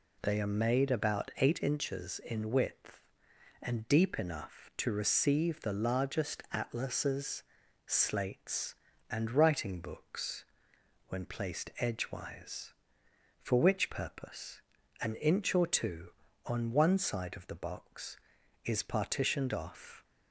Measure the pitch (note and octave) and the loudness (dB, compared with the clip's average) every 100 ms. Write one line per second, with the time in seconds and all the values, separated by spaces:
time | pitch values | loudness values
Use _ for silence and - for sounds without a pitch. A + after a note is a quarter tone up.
0 | _ _ - G#2 G#2 G2+ A2+ B2 C3+ A#2 | _ _ 0 0 0 2 4 4 2 2
1 | G#2+ G#2 - - C3+ F3 D#3 D3 - F#2 | 0 0 -4 2 2 4 0 0 -2 -6
2 | F2 - - A2 A2 C3 A2 - - - | -6 -10 -6 -4 2 2 2 -4 -20 -20
3 | _ _ _ _ - _ - A#2+ A2 D3 | _ _ _ _ -20 _ -4 -4 4 6
4 | F#3 - F2+ D#2+ - - - - - G#2 | 6 2 -4 -4 -8 -16 -16 -4 -2 0
5 | G#2+ - - D3 E3+ D#3 G#2+ G2 A#2 B2+ | 0 2 2 2 2 -2 -4 0 0 2
6 | C#3 - D3+ - - - A#2+ A#2+ C3 - | 0 -2 -2 -6 -6 -6 -4 -4 -4 0
7 | C#3+ C3+ C#3 - _ _ _ _ - - | 0 0 -4 -10 _ _ _ _ -4 0
8 | - G#2 G2 - - - - - _ _ | 2 0 -2 -6 -8 -6 -6 -12 _ _
9 | _ A2 A2 B2+ D#3+ D3 G2+ F2+ D#2 - | _ -2 2 6 6 6 -4 -6 -6 -10
10 | _ - - - - _ _ _ _ _ | _ -8 -8 -8 -14 _ _ _ _ _
11 | _ F#2+ F2+ - G2 F2 - - A#2+ A2+ | _ -6 -6 -4 -4 -4 -8 -2 -2 -2
12 | - F#2 F#2 - - - - _ _ _ | -6 -6 -8 -12 -12 -12 -12 _ _ _
13 | _ _ _ _ - B2 E3 F#3+ - - | _ _ _ _ 2 6 6 4 -2 -2
14 | F#2 - - - - - _ _ _ _ | -6 -8 -14 -12 -14 -16 _ _ _ _
15 | A2+ A2 D3+ F#3+ G3 F3+ F3 - G#2+ E2 | -6 0 2 2 2 2 2 2 0 -4
16 | E2+ _ _ _ - A#2+ A#2 A#2+ E3 F#3+ | -12 _ _ _ -4 -2 2 4 6 4
17 | - G2 F2+ F#2 - F2 F2 F2+ _ - | 0 -2 -4 -6 -10 -6 -4 -6 _ -14
18 | - - _ _ _ _ - A2 - A2+ | -14 -14 _ _ _ _ -2 -2 0 -2
19 | G2 - B2+ C#3+ C3+ G#2 E2 - - - | 0 0 0 0 0 -2 -4 -12 -18 -20
20 | _ _ _ | _ _ _